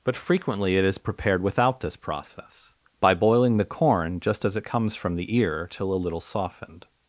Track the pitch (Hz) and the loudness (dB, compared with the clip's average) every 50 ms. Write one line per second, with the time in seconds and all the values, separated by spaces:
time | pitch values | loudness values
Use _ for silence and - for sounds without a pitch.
0 | _ 131 120 - - - 175 185 - - 110 98 101 95 92 95 95 95 92 - | _ -4 -4 -4 0 0 0 0 0 -4 -2 0 0 2 4 4 4 2 0 0
1 | _ - 107 - - 107 95 92 92 98 - - 123 127 127 - - 85 - - | _ -8 -8 -2 0 0 2 2 0 0 2 2 2 2 0 -2 -8 -8 -8 -8
2 | - - 76 73 69 - - - - - - - - - _ _ _ _ _ _ | -8 -8 -8 -8 -8 -14 -18 -20 -20 -18 -20 -20 -20 -20 _ _ _ _ _ _
3 | 95 98 92 87 110 110 113 120 123 123 113 104 98 - - - 165 151 113 87 | 4 4 4 4 4 4 4 4 4 4 2 2 0 -2 0 0 2 4 4 2
4 | 82 85 90 87 - 107 104 - - 104 95 110 - - - 120 113 107 - - | 0 -2 -4 -2 -2 -2 -2 0 -2 -2 -2 -2 -6 -2 -2 -2 -2 -2 -4 -4
5 | - 90 87 85 90 90 110 123 110 85 76 78 87 90 - - 101 95 95 92 | -4 -4 -2 -2 -4 0 0 2 2 2 0 -4 -6 -8 -6 -6 -4 -2 -2 -2
6 | 90 87 82 85 - - - 110 92 87 - - - - 85 90 - _ _ _ | -2 -2 -4 -6 -8 -4 -4 -4 -4 -4 -6 -12 -18 -18 -18 -20 -20 _ _ _
7 | _ | _